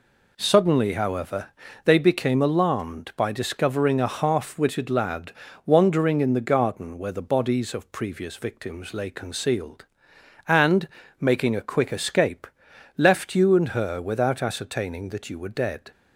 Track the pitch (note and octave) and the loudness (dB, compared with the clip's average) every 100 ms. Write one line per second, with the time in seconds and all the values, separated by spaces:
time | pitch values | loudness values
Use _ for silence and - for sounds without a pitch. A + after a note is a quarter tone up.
0 | _ _ _ - - G#3 F3+ C#3+ G#2 F#2+ | _ _ _ -8 4 4 6 2 2 -2
1 | G#2 F#2 E2 G2 - _ - - - D#3+ | -4 -4 -6 -8 -10 _ -20 -2 4 6
2 | D#3+ F3 C3+ C3 C#3+ D#3+ F3+ B2 E2 E2 | 4 2 0 2 2 2 0 0 -4 -10
3 | - - G#2+ G#2+ A#2+ - D3 C3+ C#3+ C3+ | -12 -4 -4 -2 -6 -2 0 2 2 2
4 | A#2+ - D3+ D#3 - - D3 - B2 B2+ | 0 0 0 0 -2 -2 -2 -2 -2 -2
5 | G2+ E2+ F2+ - - - - D#3 F#3+ D#3+ | -2 -6 -10 -20 -20 -14 4 6 6 2
6 | D#3+ D3+ C3+ B2 A#2 C3+ A#2 - E2+ E2+ | 0 2 2 0 2 2 2 -2 -12 -8
7 | G2 F#2+ F2 C3 B2 B2 A2+ F#2+ - - | -8 -8 -2 0 0 -2 -2 -8 -10 -8
8 | G#2+ E2+ F2 - A2+ _ F#2+ E2+ F2+ G#2 | -8 -8 -12 -8 -10 _ -12 -12 -10 -8
9 | G2 - F#2 E2 C#3 A2+ D#2 D#2 - _ | -8 -10 -12 -4 -2 -2 -4 -18 -20 _
10 | _ _ - - - E3 D3+ F#3 F3 - | _ _ -20 -18 2 4 6 2 0 -16
11 | - _ C3+ B2 B2+ G#2+ - - C3 G#2 | -20 _ 0 2 2 -2 -2 -2 -2 -4
12 | - F#3 C3+ - - _ _ - - - | -2 0 0 -2 -20 _ _ -20 -14 2
13 | E3 F#3 - F#3 F#3+ F#3 D3+ A#2+ G2 F2 | 4 4 0 2 4 4 2 -2 -4 -4
14 | F2 A2+ B2 C3 A#2+ - G2+ - F#2+ E2+ | -4 0 0 0 -4 -6 -8 -6 -6 -8
15 | G2 G#2 - F2 F#2 A2+ A#2 D2+ - _ | -10 -10 -10 -12 -8 -4 -4 -6 -16 _
16 | _ | _